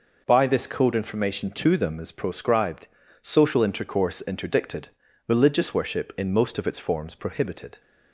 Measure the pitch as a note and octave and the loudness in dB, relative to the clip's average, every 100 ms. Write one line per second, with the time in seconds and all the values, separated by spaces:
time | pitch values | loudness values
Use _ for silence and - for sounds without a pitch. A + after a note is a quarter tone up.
0 | _ _ - B2 C3+ C3 - - C3 A2+ | _ _ 2 4 4 2 0 2 2 2
1 | G#2+ G#2+ G2+ - G2 - D#3 F3 F2+ D#2+ | -4 -4 -2 -2 -4 0 2 2 0 -4
2 | D#2+ - F#2+ - - A2+ G2 D#2 - _ | -8 -6 -6 -4 0 2 0 -6 -18 _
3 | _ _ - - D3 B2+ G#2+ - G2+ G2+ | _ _ 2 4 4 4 2 0 -4 0
4 | F2+ - - F#2 F2+ B2+ - D#3 - _ | 0 -2 -4 -6 0 -2 -2 -10 -10 _
5 | _ _ - A#2 C#3+ D3 - F#2 D#2+ - | _ _ -2 4 4 4 0 -2 -2 -6
6 | - - F#2+ G2+ A#2+ - F#2 - - D#2+ | -6 -6 0 2 0 0 -4 -4 -4 -6
7 | D#2 - - - A2 E2 C#2 - _ _ | -6 -8 -8 -4 -6 -6 -14 -20 _ _
8 | _ | _